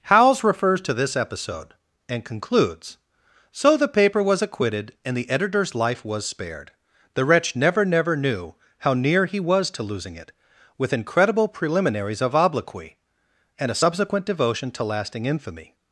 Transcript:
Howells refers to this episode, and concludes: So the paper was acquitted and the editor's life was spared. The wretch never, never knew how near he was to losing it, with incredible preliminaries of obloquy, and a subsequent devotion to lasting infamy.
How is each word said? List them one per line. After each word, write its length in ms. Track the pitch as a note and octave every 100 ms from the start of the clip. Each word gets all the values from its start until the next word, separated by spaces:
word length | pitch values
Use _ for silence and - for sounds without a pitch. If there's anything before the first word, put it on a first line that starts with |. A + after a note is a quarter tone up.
Howells 400 | - G#3 B3+ C4
refers 380 | A3 F#3 F#3+ F#3
to 120 | F#3
this 220 | A#2 C3+
episode, 580 | C3 A2+ G2+ - E2 D2+ _ _ _ -
and 160 | A#2+
concludes: 720 | - A2 - A#3+ G#2+ D#2+ - - _ _ _ _ _
So 260 | - C#4 D4+
the 100 | D4
paper 360 | G#3 G3+ G#3
was 180 | G3 F#3+
acquitted 540 | G#3 - A#2+ G#2 G#2+ _
and 100 | C3
the 140 | B2 A#2
editor's 460 | C3+ G3+ G3+ F#3+
life 280 | A#2 A2+ B2
was 240 | G#2+ G#2+ -
spared. 440 | - F2 D#2 C#2+ _ _ _ _
The 120 | -
wretch 300 | C3+ E3 E3
never, 300 | B2 D3+ F#3
never 300 | G3 E3 E3
knew 400 | D3+ C3+ G2+ F2 _ _ _
how 140 | C#3+
near 320 | B2+ C3+ F3+
he 160 | F#3 G3+
was 300 | E3+ F#3+ F3+
to 120 | -
losing 320 | G#2+ G2+ F2+ E2
it, 160 | D#2+ _ _ _ _ -
with 160 | C3
incredible 540 | B2+ G#2+ E3+ G3+ G#3+ G#3+
preliminaries 760 | - D#3 E3+ E3+ G#2 G2+ G#2+
of 120 | B2+
obloquy, 600 | D3 F3+ C3+ - F#2+ D#2+ _ _ _ _ _ _ -
and 120 | C#3+
a 100 | C#3
subsequent 480 | E3 E3+ G3 G3+ F#3+
devotion 440 | E3+ A#2+ A2 C3
to 120 | -
lasting 420 | A2 G#2+ G2+ A#2+ A#2+
infamy. 480 | D#3 - D#2+ D#2+ _ _